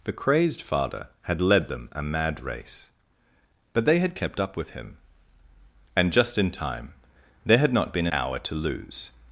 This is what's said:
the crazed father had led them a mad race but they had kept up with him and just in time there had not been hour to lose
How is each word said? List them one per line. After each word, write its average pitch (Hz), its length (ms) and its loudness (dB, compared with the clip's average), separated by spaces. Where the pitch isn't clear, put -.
the 101 100 -4
crazed 156 480 2
father 65 480 -4
had 85 180 -2
led 95 260 4
them 60 260 -8
a 73 80 -6
mad 78 400 -2
race 60 460 -10
but 117 120 2
they 165 140 6
had 180 160 -2
kept - 240 -4
up 98 180 -4
with 80 140 -6
him 53 260 -14
and 90 160 4
just 117 260 4
in 95 140 2
time 64 420 -8
there 107 120 6
had 135 160 2
not 85 180 2
been 85 180 0
hour 65 300 -2
to - 140 -8
lose 73 580 -6